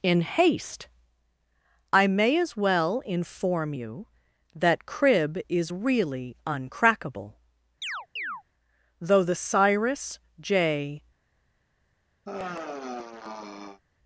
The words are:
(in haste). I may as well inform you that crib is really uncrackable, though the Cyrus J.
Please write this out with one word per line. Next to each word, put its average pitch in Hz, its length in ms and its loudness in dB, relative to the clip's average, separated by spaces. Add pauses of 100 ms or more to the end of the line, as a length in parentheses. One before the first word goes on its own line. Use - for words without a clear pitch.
(in 175 180 4
haste). - 640 0 (1040)
I 196 140 6
may 214 300 4
as 349 200 -2
well 190 440 2
inform 170 720 -2
you 123 360 -10 (480)
that 165 300 4
crib 175 520 2 (100)
is 175 260 -2
really 175 640 -2 (100)
uncrackable, 131 880 0 (1700)
though 185 220 4
the 170 140 0
Cyrus 208 840 0 (220)
J. 147 640 -2 (3000)